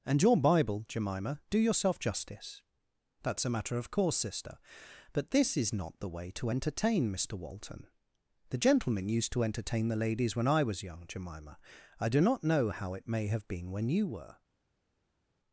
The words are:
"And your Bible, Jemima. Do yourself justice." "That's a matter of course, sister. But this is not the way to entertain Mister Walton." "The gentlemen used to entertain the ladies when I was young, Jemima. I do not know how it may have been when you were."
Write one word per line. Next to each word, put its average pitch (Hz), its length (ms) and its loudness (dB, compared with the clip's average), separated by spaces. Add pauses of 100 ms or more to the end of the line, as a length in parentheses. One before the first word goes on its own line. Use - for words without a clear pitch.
"And 139 160 4
your 226 160 6
Bible, 123 500 4
Jemima. 104 600 -4
Do 208 100 4
yourself 214 400 2
justice." - 640 -6 (580)
"That's - 240 -4
a 127 60 0
matter 117 260 -2
of 120 140 -8
course, 180 260 0
sister. - 400 -8 (540)
But - 200 -2
this 269 260 4
is 113 160 0
not 92 260 -6
the 98 100 -6
way 87 220 -8
to - 180 -4
entertain 143 640 0
Mister 95 260 -4
Walton." - 520 -12 (640)
"The 123 80 -2
gentlemen 123 520 2
used 113 220 0
to 120 120 0
entertain 110 440 0
the 113 80 0
ladies 113 400 0
when 117 120 2
I 151 140 4
was 107 220 -2
young, 85 240 -12
Jemima. 80 500 -10 (420)
I 113 100 0
do 139 120 4
not 240 220 4
know 151 260 4
how 95 240 -4
it 98 140 -10
may 110 200 -2
have 107 200 -2
been 90 240 -6
when 107 180 -2
you 202 160 2
were." 90 320 -10 (1160)